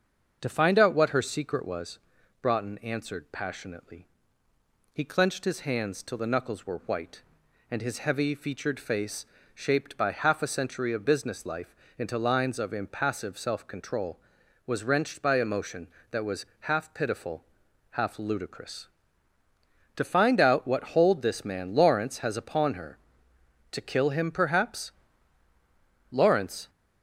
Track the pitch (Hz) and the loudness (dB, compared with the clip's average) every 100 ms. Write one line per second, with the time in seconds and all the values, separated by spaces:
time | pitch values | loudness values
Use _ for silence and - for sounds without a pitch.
0 | _ _ _ _ 123 - 165 196 208 147 | _ _ _ _ -6 2 4 6 6 6
1 | 151 135 - - 147 139 92 87 85 - | 4 2 0 -6 -4 -6 -4 -6 -8 -14
2 | _ _ _ _ 127 113 101 104 117 113 | _ _ _ _ 0 0 -2 -8 -6 -6
3 | - 92 73 - 95 - 98 85 _ 87 | -6 -10 -8 -6 -6 -6 -12 -14 _ -20
4 | 87 _ _ _ _ _ _ _ _ - | -20 _ _ _ _ _ _ _ _ -8
5 | 147 - 185 - 190 - 151 120 104 92 | -2 2 2 2 -4 -4 -2 -2 -2 -6
6 | - 117 113 127 - 104 - 85 - 90 | -8 -4 0 0 -2 -8 -6 -8 -4 -4
7 | 80 - _ _ _ _ _ 117 120 - | -4 -18 _ _ _ _ _ -4 -4 -4
8 | - 139 147 143 147 131 151 131 - 107 | -2 0 0 -2 -6 -4 -4 -4 -2 -2
9 | 104 - - _ _ - - 139 - - | -2 -8 -14 _ _ -8 0 0 0 -2
10 | 101 - 151 151 147 - 131 - 120 113 | -2 2 2 2 -2 -2 -4 -2 -2 0
11 | 101 147 123 95 90 82 87 _ - - | 2 2 0 -8 -8 -8 -10 _ -20 -8
12 | 113 120 117 127 131 120 104 107 98 - | -4 0 2 2 0 -2 -4 -6 -8 -2
13 | 139 - 107 - 123 107 - 98 - 120 | -2 -2 -10 -6 -4 -4 -6 -14 -6 -4
14 | 90 - _ _ _ _ - 113 110 143 | -4 -8 _ _ _ _ -6 -4 0 0
15 | 156 - 143 135 113 101 90 92 87 - | 0 -4 0 2 2 -2 -4 -12 -14 -20
16 | _ 117 107 95 - _ - 156 - - | _ -6 -4 -6 -10 _ -2 -2 -2 -4
17 | 135 101 87 80 _ _ _ _ _ - | -2 -2 -6 -10 _ _ _ _ _ -2
18 | 110 - 107 104 90 - - - - _ | -2 -2 -2 -2 -4 -12 -16 -16 -18 _
19 | _ _ _ _ _ _ _ _ _ - | _ _ _ _ _ _ _ _ _ -6
20 | 139 175 226 233 139 135 - 131 - 165 | 2 4 6 6 6 6 2 -2 2 6
21 | 175 175 120 - 104 92 92 113 175 113 | 6 6 0 -2 -6 -6 0 6 6 6
22 | 117 - 120 107 - 156 151 90 78 - | -2 -4 -4 -4 -4 0 0 -2 -10 -16
23 | _ _ _ _ _ _ _ - - 131 | _ _ _ _ _ _ _ -12 -2 0
24 | 143 143 165 160 165 175 233 - - _ | 2 0 -2 0 2 2 0 -6 -14 _
25 | _ _ _ _ _ _ _ _ _ _ | _ _ _ _ _ _ _ _ _ _
26 | _ - 196 123 92 - - _ _ _ | _ 4 6 6 2 -8 -16 _ _ _